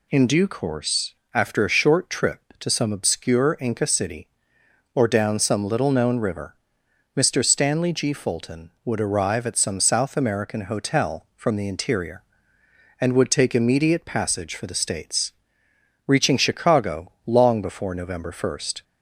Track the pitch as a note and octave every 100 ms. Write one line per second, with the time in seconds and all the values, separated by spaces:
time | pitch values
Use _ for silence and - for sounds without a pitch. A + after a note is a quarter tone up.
0 | _ C#3+ B2 D3+ G3 - F2+ D#2 - -
1 | - _ _ A#2+ G2+ - G2+ - D3+ E3+
2 | - - G2 - _ - B2 - A2 G2
3 | - - - A#2+ C3+ - B2+ A2+ D3+ -
4 | F#2 D#2 - _ _ _ _ _ _ -
5 | A#2 A2+ G#2+ G#2+ - A2 G2+ A2 C3 C3
6 | A#2+ B2 G#2 D#2+ C#2+ _ _ _ _ _
7 | _ - - C#3+ A#2 - C#3+ D#3 F3 D#3+
8 | D3 C#3+ - E2 - E2 E2+ _ - G#2+
9 | G#2 G2+ F#2+ A2+ A#2 - - F#2+ - A#2
10 | C3+ - B2+ G2+ G2+ A#2 F#2+ G#2+ - D#3
11 | F2+ D#2+ _ _ B2 G#2 G2+ F#2 - G#2+
12 | E2 F2 _ _ _ _ _ _ _ _
13 | B2+ B2+ B2 - B2+ B2 A#2 C#3 D#3+ E3+
14 | - A#2 F2+ - E2 - F2 - - E2+
15 | - - - _ _ _ _ _ _ _
16 | - C3+ - C3 - - F3 D3+ G2+ D#2+
17 | F2+ _ - A#2+ B2 A2+ F#2 - G2 F2+
18 | F2+ F2 E2 - G2 C#2+ - - _ _